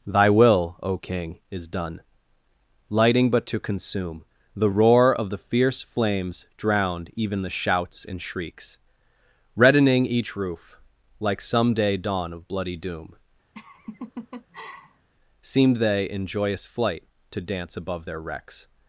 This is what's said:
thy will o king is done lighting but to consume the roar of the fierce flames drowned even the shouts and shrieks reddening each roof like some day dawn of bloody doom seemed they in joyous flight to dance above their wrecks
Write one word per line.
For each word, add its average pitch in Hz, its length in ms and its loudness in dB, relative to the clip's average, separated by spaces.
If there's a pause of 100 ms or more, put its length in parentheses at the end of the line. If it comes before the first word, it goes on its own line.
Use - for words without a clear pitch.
thy 101 260 4
will 104 500 4
o 92 160 -2
king 87 400 -6 (140)
is 87 160 -10
done 85 340 -8 (880)
lighting 120 400 4
but 117 160 0
to 110 140 -4
consume 90 640 -6 (320)
the 104 140 2
roar 117 460 6
of 104 160 -4
the 95 80 -6
fierce 123 460 -2
flames 98 640 -4 (100)
drowned 95 600 -2
even 101 260 -2
the 92 60 -6
shouts - 560 -4
and 92 160 -10
shrieks - 560 -10 (800)
reddening 131 480 6
each 120 320 -2
roof 92 400 -8 (420)
like 101 220 -2
some 120 320 2
day 101 240 0
dawn 90 360 -4
of 82 140 -16
bloody 90 300 -6
doom 82 380 -10 (2250)
seemed 131 340 2
they 104 280 0
in 98 200 -6
joyous 101 400 -4
flight 101 380 -4 (260)
to 101 120 -8
dance 90 360 -8
above 85 300 -8
their 80 160 -10
wrecks - 480 -12 (200)